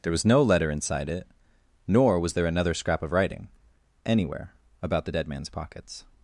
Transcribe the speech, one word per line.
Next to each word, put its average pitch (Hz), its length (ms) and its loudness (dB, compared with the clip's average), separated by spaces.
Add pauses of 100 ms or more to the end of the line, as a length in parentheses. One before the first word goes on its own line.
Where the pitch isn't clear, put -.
There 87 80 0
was 82 140 -2
no 123 160 6
letter 87 300 4
inside 73 380 -4
it, 87 180 -8 (600)
nor 104 320 4
was 85 140 -2
there 85 140 0
another 85 260 0
scrap - 300 -2
of 78 100 -6
writing 92 380 -2 (580)
anywhere 104 480 -2 (260)
about 82 260 -2
the 85 60 -6
dead 78 200 -4
man's 71 200 -10
pockets. - 560 -14 (180)